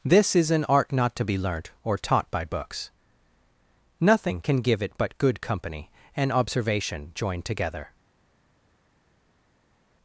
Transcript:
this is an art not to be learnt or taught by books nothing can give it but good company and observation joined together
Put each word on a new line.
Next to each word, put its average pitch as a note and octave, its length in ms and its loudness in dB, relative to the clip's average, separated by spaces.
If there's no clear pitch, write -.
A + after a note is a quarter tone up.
this F#3 320 6
is E3 140 4
an D#3 160 2
art C#3 260 2
not B2 260 0
to A2+ 80 -2
be G2 120 -2
learnt F2+ 320 -4
or A2 120 0
taught - 360 0
by E2+ 120 -4
books - 460 -8
nothing F3+ 420 2
can C3+ 220 0
give A2 200 2
it G2 140 -6
but - 220 -2
good B2+ 240 0
company D#2+ 480 -6
and C3+ 160 0
observation G#2+ 840 -2
joined F#2 300 -4
together D#2+ 460 -4